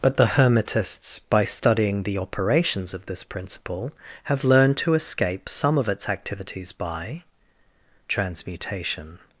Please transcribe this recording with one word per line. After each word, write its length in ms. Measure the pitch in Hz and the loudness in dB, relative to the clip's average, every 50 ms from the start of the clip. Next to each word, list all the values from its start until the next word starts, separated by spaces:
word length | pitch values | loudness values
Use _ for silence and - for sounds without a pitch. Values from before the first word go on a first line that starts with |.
But 160 | - 135 135 | 2 2 4
the 100 | - 123 | 4 2
Hermetists 920 | 107 - - 131 123 120 117 - - - 113 98 - - - - - - - - _ | 4 6 4 6 6 6 4 2 2 -2 0 0 0 -2 -2 -2 -2 -2 -2 0 _
by 160 | - 107 101 | 2 2 4
studying 580 | - - - - 123 110 110 107 101 101 101 92 | 2 0 2 4 4 4 4 2 2 0 -2 -2
the 140 | 101 98 | -2 -2
operations 800 | 98 95 - - - 95 101 127 165 175 - - 101 92 87 - | -4 -4 -4 -4 -4 0 2 2 2 2 0 -2 -4 -6 -6 -8
of 100 | 90 - | -10 -8
this 180 | - 92 - - | -10 -10 -10 -10
Principle 680 | _ - 95 92 90 - - _ - 90 90 107 - - _ - - - - _ | _ -10 -10 -8 -8 -12 -12 _ -8 -6 -6 -6 -8 -10 _ -20 -20 -20 -16 _
have 200 | - 143 135 - | -2 -2 0 4
learned 340 | 131 131 131 135 135 135 | 6 6 6 6 4 2
to 180 | - - 170 160 | 0 0 0 2
escape 520 | 156 - - - - 101 90 92 95 _ | 2 2 2 2 2 0 -2 -2 -6 _
some 300 | - - - - 143 156 | -2 0 2 2 2 2
of 100 | 147 117 | 2 0
its 220 | 107 98 - - - | 0 -2 -4 -2 -4
activities 640 | 101 95 _ - - 98 95 - - 95 90 - | -4 -6 _ -10 -8 -8 -10 -10 -10 -8 -10 -10
by 520 | - _ 92 85 82 82 82 98 139 175 _ _ _ _ _ _ _ _ _ _ _ _ _ _ _ _ _ | -8 _ -6 -6 -6 -6 -8 -8 -10 -12 _ _ _ _ _ _ _ _ _ _ _ _ _ _ _ _ _
Transmutation. 1120 | - - - 98 92 85 - - - 87 80 - - 104 92 85 - - - 80 78 85 - - _ _ _ | -6 -4 -2 -2 -4 -4 -8 -8 -8 -8 -8 -8 -8 -6 -6 -6 -6 -6 -6 -10 -16 -18 -20 -20 _ _ _